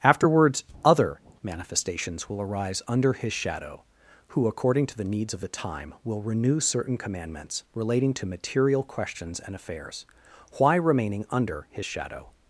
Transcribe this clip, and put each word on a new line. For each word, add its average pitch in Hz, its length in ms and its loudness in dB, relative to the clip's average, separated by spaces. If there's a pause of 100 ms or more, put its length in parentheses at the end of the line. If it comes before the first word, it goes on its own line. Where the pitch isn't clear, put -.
Afterwards 156 600 6 (200)
other 135 380 4 (220)
Manifestations 85 840 -6
will 101 120 -6
arise 98 460 -4
under 127 260 2
his 120 200 -4
shadow, 76 500 -6 (440)
who 120 200 0
according 131 400 2
to - 100 -12
the 107 60 -6
needs 104 300 -4
of 95 80 -8
the 92 80 -8
time 78 460 -10 (100)
will 107 180 -6
renew 117 380 2
certain 123 380 -2
commandments 82 680 -8 (100)
relating 123 400 2
to 117 120 -6
material 135 580 2
questions 85 560 -8
and 98 140 -12
affairs, - 520 -12 (520)
why 147 180 6
remaining 117 540 2
under 92 400 -2
his - 160 -8
shadow. - 480 -10 (180)